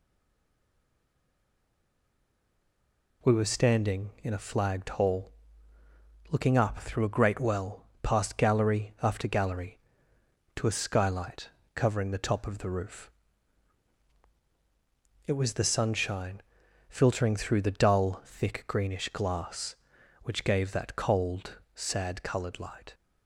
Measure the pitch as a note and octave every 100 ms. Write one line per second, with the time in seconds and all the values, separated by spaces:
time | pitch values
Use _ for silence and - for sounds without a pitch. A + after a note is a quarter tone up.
0 | _ _ _ _ _ _ _ _ _ _
1 | _ _ _ _ _ _ _ _ _ _
2 | _ _ _ _ _ _ _ _ _ _
3 | _ _ C3 A2+ G#2+ - B2 A2+ G#2 F#2+
4 | G2+ - A#2 G2+ - A2+ G2 F#2+ - -
5 | G2 F#2 G2 - - - - - - -
6 | - - - C#3+ C3+ B2+ G#2 - - -
7 | G#2+ G#2 A2 G#2 A#2+ G2+ F#2+ - - _
8 | - A2 G2 - A2+ G#2+ G#2+ G#2+ G#2+ -
9 | A2+ - - G#2 F#2+ F2+ F2 - _ _
10 | _ _ _ _ _ - A2+ - - A#2
11 | F#2+ F#2 F2+ - - _ _ - A#2 G#2
12 | G2 G2 - G#2+ A2 G2+ F#2+ F#2 F#2 -
13 | - _ _ _ _ _ _ _ _ _
14 | _ _ _ _ _ _ _ _ _ _
15 | _ _ - C#3 B2+ - A2 - A2+ G#2+
16 | - G2 F#2 G2 _ _ _ _ _ -
17 | C3 - A2+ G#2 - G#2+ G2 F#2+ G#2 G2
18 | F#2+ F#2 - - G2+ - - G#2+ G2 F#2
19 | - - G2 F2 E2+ - - - _ _
20 | - _ - - - G2 F#2+ F#2+ - -
21 | - G2 F2+ F#2 - - _ - - G2+
22 | F#2 F2+ - G2 F2+ - F2+ - - -
23 | _ _